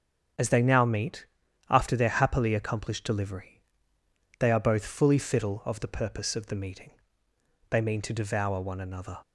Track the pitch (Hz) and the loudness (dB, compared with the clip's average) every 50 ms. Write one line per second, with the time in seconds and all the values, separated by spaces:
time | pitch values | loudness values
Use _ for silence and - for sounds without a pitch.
0 | _ _ _ _ _ _ _ - 123 - 135 120 120 127 131 127 120 120 113 104 | _ _ _ _ _ _ _ -4 0 2 4 4 6 6 6 6 4 4 2 -2
1 | 110 - - - - _ _ _ _ _ _ _ _ _ - 127 - - 131 117 | -2 -6 -8 -12 -20 _ _ _ _ _ _ _ _ _ 4 4 4 4 0 2
2 | 120 113 - - 139 - - 135 120 110 110 107 104 - 120 107 - - 107 - | 2 0 2 2 0 2 2 0 2 2 0 0 -2 -4 -6 -6 -4 -6 -8 -6
3 | _ - 110 101 98 95 98 92 - - _ _ _ _ _ _ _ _ _ _ | _ -4 -2 -2 -4 -6 -8 -12 -14 -18 _ _ _ _ _ _ _ _ _ _
4 | _ _ _ _ _ _ _ _ 131 120 113 110 107 120 110 107 - - - - | _ _ _ _ _ _ _ _ 2 4 4 4 4 2 2 2 0 -6 0 2
5 | 151 143 143 139 - - - 120 107 101 98 110 - - 113 - - 104 - - | 4 4 4 4 2 0 -2 0 0 -2 -6 -6 -6 -8 -6 -6 -8 -8 -4 -6
6 | 117 104 - - 104 - - 117 107 - 107 101 98 95 90 - - - _ _ | -6 -4 -6 -6 -6 -6 -6 -6 -6 -6 -6 -6 -6 -8 -10 -14 -18 -20 _ _
7 | _ _ _ _ _ _ _ _ _ _ _ _ _ _ - 113 110 107 107 107 | _ _ _ _ _ _ _ _ _ _ _ _ _ _ -2 0 0 0 -2 -4
8 | 101 - 117 113 107 101 110 104 101 101 98 92 92 95 92 95 95 90 95 92 | -4 -4 -4 -4 -2 -2 -2 -2 0 0 -2 -2 -4 -6 -8 -8 -8 -8 -10 -10
9 | 90 - 87 - - _ | -10 -10 -12 -14 -14 _